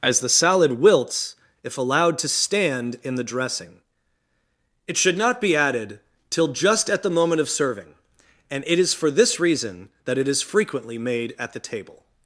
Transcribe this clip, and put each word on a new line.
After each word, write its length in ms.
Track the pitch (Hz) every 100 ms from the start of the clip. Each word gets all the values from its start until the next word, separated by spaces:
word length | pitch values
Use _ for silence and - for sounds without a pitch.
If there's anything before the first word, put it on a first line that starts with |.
As 160 | 127 123
the 100 | 123
salad 500 | - 165 185 156 120
wilts 560 | 185 165 120 - - - _ _
if 140 | 123 -
allowed 400 | 127 143 170 156
to 80 | 151
stand 720 | - - 202 180 127 120 120
in 120 | 135
the 80 | 127
dressing, 520 | 117 123 127 - 85 87 _ _ _ _ _ _ _ _ _ _ -
it 100 | -
should 200 | 185 180
not 220 | 233 240
be 160 | 202
added 440 | 151 143 123 104 101 _ _ _
till 180 | - 160
just 420 | 127 185 220 -
at 140 | 202
the 60 | 202
moment 300 | 170 170 160
of 100 | 147
serving, 440 | - 139 104 78 _ _ _ _ _ _
and 140 | 139
it 140 | 147 170
is 140 | 175
for 180 | - 156
this 280 | 139 240 -
reason 500 | 170 147 113 90 95 _
that 120 | - 127
it 100 | 135
is 140 | 139
frequently 560 | - 202 214 135 113 117
made 380 | 120 120 117 -
at 160 | 120
the 60 | -
table. 440 | - 110 90 - _ _